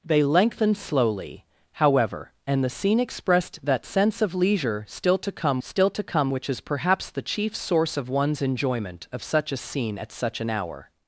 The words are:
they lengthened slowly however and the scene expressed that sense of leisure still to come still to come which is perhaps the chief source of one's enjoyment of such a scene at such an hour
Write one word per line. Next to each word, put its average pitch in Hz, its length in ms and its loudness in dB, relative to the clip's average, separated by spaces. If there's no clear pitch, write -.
they 156 200 4
lengthened 208 540 4
slowly 101 680 0
however 131 580 2
and 139 160 0
the 127 80 0
scene 214 280 2
expressed 185 600 0
that 135 240 0
sense 208 360 0
of 185 120 0
leisure 170 540 0
still 185 320 0
to 190 120 -6
come 131 300 0
still 196 300 0
to 202 120 -4
come 139 280 0
which 131 180 -4
is 131 120 -2
perhaps 156 500 -2
the 131 120 -4
chief 208 340 -4
source 165 400 0
of 123 120 -4
one's 139 320 0
enjoyment 123 720 -2
of 127 120 -8
such - 280 0
a 139 60 -4
scene 113 420 -4
at 101 160 -8
such - 280 -4
an 113 100 -2
hour 85 400 -4